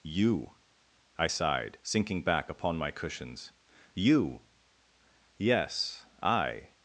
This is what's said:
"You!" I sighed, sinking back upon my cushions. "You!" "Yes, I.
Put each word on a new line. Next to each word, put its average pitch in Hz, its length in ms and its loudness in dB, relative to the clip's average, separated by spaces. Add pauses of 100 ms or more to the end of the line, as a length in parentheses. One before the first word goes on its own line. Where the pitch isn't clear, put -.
"You!" 87 520 0 (640)
I 82 100 2
sighed, 67 560 -2
sinking 101 420 -2
back 80 280 0
upon 85 260 -4
my 76 160 -4
cushions. - 600 -10 (400)
"You!" 95 480 2 (960)
"Yes, 101 680 0 (180)
I. 67 500 0 (120)